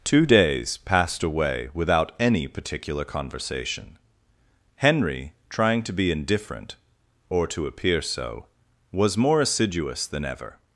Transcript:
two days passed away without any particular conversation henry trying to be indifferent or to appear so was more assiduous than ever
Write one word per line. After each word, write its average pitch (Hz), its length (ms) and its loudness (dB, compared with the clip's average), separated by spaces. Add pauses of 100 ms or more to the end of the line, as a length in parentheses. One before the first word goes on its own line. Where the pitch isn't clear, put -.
two 151 220 6
days 80 600 4
passed 90 380 2
away 73 500 -2
without 82 460 2
any 110 280 2
particular 73 580 -8
conversation 64 920 -8 (800)
henry 80 560 2 (160)
trying 113 340 0
to 104 100 -8
be 90 180 2
indifferent 76 640 -4 (540)
or 87 180 0
to 78 200 -6
appear 82 340 0
so 60 440 -8 (460)
was 98 260 2
more 147 240 4
assiduous 85 680 -2
than 73 180 -6
ever 64 320 -10 (180)